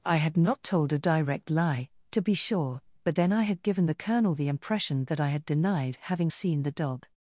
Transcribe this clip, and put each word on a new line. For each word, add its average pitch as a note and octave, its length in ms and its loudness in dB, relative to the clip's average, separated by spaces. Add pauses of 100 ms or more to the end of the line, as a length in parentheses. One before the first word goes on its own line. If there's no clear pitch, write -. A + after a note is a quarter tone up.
I F3 120 2
had D#3 200 2
not F3+ 280 2
told D3+ 280 0
a D3+ 60 0
direct D#3 540 0
lie, D#3 380 0 (220)
to A3 100 0
be G#3 120 0
sure, C#3+ 480 -2 (220)
but E3 140 0
then F3+ 160 4
I A3 120 2
had G#3 200 -2
given F#3 240 2
the D#3 60 0
colonel A3 420 0
the C#3+ 120 -2
impression C#3+ 580 -2
that D3+ 140 -4
I D3 100 0
had D3+ 140 -4
denied D3+ 580 0
having E3+ 280 -2
seen D#3 360 0
the C#3+ 80 -2
dog. C3+ 340 -6 (240)